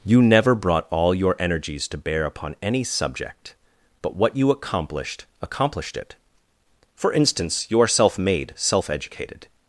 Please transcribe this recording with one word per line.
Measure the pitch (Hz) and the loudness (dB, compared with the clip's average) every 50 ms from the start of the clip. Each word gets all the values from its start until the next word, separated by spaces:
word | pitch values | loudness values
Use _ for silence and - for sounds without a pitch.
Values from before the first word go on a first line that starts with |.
| _ | _
You | 98 113 123 120 | 4 6 6 8
never | 113 110 110 113 127 123 | 8 6 6 6 4 0
brought | 110 98 90 82 80 - _ | 2 2 2 0 0 0 _
all | - 82 85 87 92 | -2 2 2 2 2
your | 92 92 92 92 | 2 2 0 0
energies | - 92 87 85 80 73 - 73 71 - - | 0 -2 -2 -2 -2 -4 -8 -8 -8 -8 -8
to | - | -10
bear | 78 - - 78 80 78 | -8 -6 -4 -2 -2 -2
upon | 73 _ - - 76 73 _ | -4 _ -8 -10 -10 -10 _
any | - 101 120 131 123 | -6 -4 -4 -4 -4
subject | - - - - 67 - - 62 55 - _ _ - - _ _ _ _ _ _ _ _ _ | -4 -4 -4 -4 -4 -4 -8 -10 -10 -12 _ _ -20 -20 _ _ _ _ _ _ _ _ _
but | - - - | -8 -6 0
what | 92 107 117 - | 0 0 0 2
you | 135 135 135 | 2 2 2
accomplished | 139 - - - - 90 78 - 76 69 65 - - - - _ _ _ - | 2 0 -2 -4 -4 -4 -4 -4 -6 -8 -8 -8 -12 -14 -18 _ _ _ -12
accomplished | - - - 135 147 - 90 - - - | -12 -4 -2 -2 -2 -2 -6 -10 -8 -10
it | - - _ - _ _ _ _ _ _ _ _ _ _ _ _ _ _ _ _ | -12 -12 _ -20 _ _ _ _ _ _ _ _ _ _ _ _ _ _ _ _
for | - - - - | -4 -2 0 2
instance, | 147 151 - - - 87 82 - - - - | 2 2 2 0 -2 -6 -6 -6 -8 -6 0
you | 107 117 | 2 2
are | 117 | 4
self | 110 - - 113 98 - | 4 4 4 4 4 4
made, | - 92 98 95 76 71 - - | 2 0 0 0 0 -2 -8 -10
self | - - - 110 98 - - | -6 -2 0 0 0 0 -2
educated. | 73 76 - - - - - - - - - _ _ _ _ | -6 -6 -6 -12 -12 -12 -12 -12 -12 -20 -20 _ _ _ _